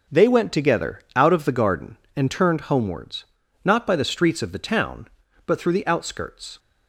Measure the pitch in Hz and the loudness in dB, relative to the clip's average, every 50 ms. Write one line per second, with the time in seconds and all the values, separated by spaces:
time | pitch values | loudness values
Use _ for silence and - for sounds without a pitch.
0 | _ _ 139 151 208 247 247 233 208 175 - 160 139 147 120 95 78 62 - - | _ _ 4 4 6 6 6 2 0 0 -2 0 2 2 2 2 0 -6 -8 -10
1 | _ _ _ 123 139 165 180 170 143 147 123 123 113 101 90 71 - - - _ | _ _ _ 4 4 4 4 2 0 -2 0 2 2 0 0 -2 -6 -14 -18 _
2 | _ _ _ 147 135 131 - - 185 175 165 151 - - 143 131 113 98 85 69 | _ _ _ -2 -2 -2 0 2 2 2 2 0 -2 0 0 0 0 -2 -6 -8
3 | - - - - - _ _ _ _ _ _ _ _ 180 208 233 233 - 190 151 | -12 -14 -16 -16 -16 _ _ _ _ _ _ _ _ 0 0 0 2 -2 -2 0
4 | 131 - - - 175 170 - - 117 90 87 92 - - 220 214 104 64 64 58 | -2 -4 -2 0 0 0 0 -2 -8 -8 -8 -12 -6 -4 -2 -2 -2 -4 -8 -14
5 | - _ _ _ _ _ _ _ _ - 170 - - 175 170 202 - 160 170 - | -18 _ _ _ _ _ _ _ _ -4 -4 -2 0 -2 -2 0 0 -2 -2 -2
6 | - - - - 87 - _ _ - - - _ _ _ _ _ _ | -4 -8 -10 -10 -10 -12 _ _ -18 -18 -18 _ _ _ _ _ _